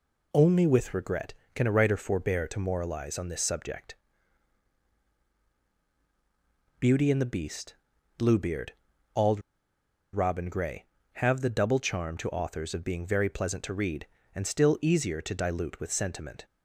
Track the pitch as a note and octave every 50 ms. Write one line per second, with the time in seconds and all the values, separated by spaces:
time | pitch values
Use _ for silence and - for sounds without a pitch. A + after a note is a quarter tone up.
0 | _ _ _ _ _ _ - D3 D3+ E3+ F3+ F3+ F3+ D#3+ C3 A#2+ - - - F#2
1 | - - F#2 D#2+ - - - _ _ _ _ - B2 A2+ G#2 A2 A2 G#2 G#2 -
2 | - - G2+ F#2 - G2+ F#2 F2 E2 - - G#2 F#2+ F#2 F#2 F2 F2 E2+ D#2+ D2+
3 | C#2 D2 - - F2+ F2 E2 - - - E2+ D#2+ - - - - _ - - _
4 | _ _ _ _ _ _ _ _ _ _ _ _ _ _ _ _ _ _ _ _
5 | _ _ _ _ _ _ _ _ _ _ _ _ _ _ _ _ _ _ _ _
6 | _ _ _ _ _ _ _ _ _ _ _ _ _ _ _ _ - B2 C3 C3+
7 | C#3+ C#3+ C#3 C3+ C3 A#2+ - F#2 D2+ D2 - - - - - _ _ _ _ _
8 | _ _ _ - A#2+ A#2 A#2 G2+ F2+ F2 E2 C2+ A#1+ - - _ _ _ _ _
9 | _ _ _ A2+ G#2+ G#2+ G#2+ G2+ - _ _ _ _ _ _ _ _ _ _ _
10 | _ _ - G2 F#2 F2+ F2 F2+ F2 F2+ - F#2+ F2+ D#2 A#1+ - _ _ _ _
11 | _ _ _ - - B2 C3 C3 C3 B2 A2 G#2 G2+ G#2+ C3 C3 - - - F#2
12 | E2+ D#2+ E2 E2 - G#2 - F2 F2 - - D#2+ D#2+ - - E2+ E2+ F#2+ F2+ F2
13 | F2 F2+ G2+ G2+ G2+ G2 - - F#2+ F2 F#2 E2+ - - G2 F#2+ G#2 F#2 D2+ D2+
14 | - _ _ _ _ _ _ G2 G2 - - - D3 D3 D#3 - D3 D#3 F3 E3
15 | C3+ F#2+ D#2 D#2 - - G2 F2+ F#2 F2 E2+ E2+ F2 D2+ - - - - - -
16 | G#2+ F#2 E2+ - D#2+ C2+ A#1 - - _ _ _